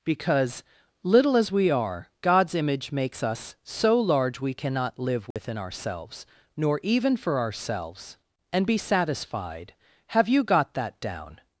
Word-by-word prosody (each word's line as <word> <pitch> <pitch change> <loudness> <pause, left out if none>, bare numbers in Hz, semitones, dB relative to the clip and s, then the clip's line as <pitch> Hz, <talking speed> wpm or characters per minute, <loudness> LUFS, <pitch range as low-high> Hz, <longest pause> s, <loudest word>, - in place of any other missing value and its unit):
'because, 135 -5 0 0.4
little 245 +8 +6
as 225 -4 +4
we 195 -2 +3
are, 110 - -2
God's 180 -1 +4
image 140 -4 -1
makes 135 -3 -3
us 115 +1 -4
so 225 +1 +3
large 135 - +1
we 135 -1 -3
cannot 130 -3 -4
live 125 -4 -3
within 110 +1 -8
ourselves, 95 -2 -8 0.3
nor 150 -1 0
even 250 +6 +2
for 165 -10 -2
ourselves, 95 -6 -6 0.4
and 185 +2 +2
be 225 +1 +2
satisfied.' 120 - -3 0.3
Have 225 0 +3
you 275 +2 +5
got 190 - +3
that - - -5
down? - - -9
145 Hz, 145 wpm, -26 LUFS, 120-195 Hz, 0.4 s, little